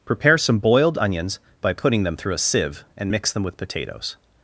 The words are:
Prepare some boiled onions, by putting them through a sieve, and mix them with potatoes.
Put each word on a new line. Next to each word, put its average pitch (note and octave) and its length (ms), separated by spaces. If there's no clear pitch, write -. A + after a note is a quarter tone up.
Prepare D3 320
some B2 200
boiled C3+ 400
onions, F#2+ 420
by F#2+ 120
putting A#2 280
them E2+ 160
through F#2 160
a E2 60
sieve, D2+ 440
and G2+ 160
mix G#2+ 220
them G#2 100
with F2+ 140
potatoes. - 580